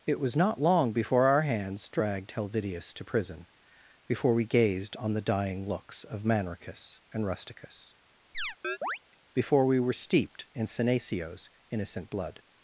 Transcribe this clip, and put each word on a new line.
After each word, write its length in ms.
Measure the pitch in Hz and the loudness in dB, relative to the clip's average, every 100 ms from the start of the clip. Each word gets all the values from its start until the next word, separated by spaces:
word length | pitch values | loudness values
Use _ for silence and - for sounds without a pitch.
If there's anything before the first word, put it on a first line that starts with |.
| - | -2
It 120 | 143 | 0
was 160 | 135 | 2
not 260 | 127 196 - | 2 2 4
long 320 | 147 180 127 | 4 4 4
before 320 | 113 110 127 | 2 4 6
our 180 | 131 143 | 6 6
hands 440 | 156 110 98 98 - | 4 0 -2 -4 -4
dragged 440 | - 104 98 98 | 0 0 -2 -4
Helvidius 600 | - 101 110 98 85 - | -6 -2 -2 -2 -4 -6
to 120 | - | -6
prison, 420 | - 120 95 82 85 _ _ - - - - | -2 -2 -2 -8 -16 _ _ -20 -20 -20 -6
before 260 | 120 131 | 0 2
we 120 | 117 110 | 2 4
gazed 500 | 120 110 92 101 | 4 4 2 -4
on 200 | - 110 | -4 -2
the 120 | 107 104 | 0 0
dying 420 | 98 98 92 98 | 0 0 -2 -4
looks 360 | 110 - - | -6 -4 -8
of 200 | - 104 | -6 -2
Manricus 760 | 110 110 90 85 - - - - _ | 2 2 0 -8 -12 -8 -8 -10 _
and 140 | 110 104 | -4 -2
Rusticus, 720 | 90 - - - - - - _ _ _ - 1047 807 359 - - 1077 _ _ _ | -4 -8 -14 -14 -14 -14 -18 _ _ _ -6 -6 -6 -8 -6 -6 -8 _ _ _
before 320 | 131 - 143 131 | -4 2 2 4
we 120 | 131 | 2
were 160 | 123 | 2
steeped 540 | 120 - 165 101 - - | 0 2 2 0 -8 -14
in 120 | 131 110 | -4 -2
Senecio's 840 | - 120 123 - 95 82 90 - _ _ | 0 2 2 0 -4 -6 -10 -12 _ _
innocent 400 | 113 98 - 85 | -4 -4 -4 -6
blood. 320 | 104 80 - _ _ | -6 -6 -10 _ _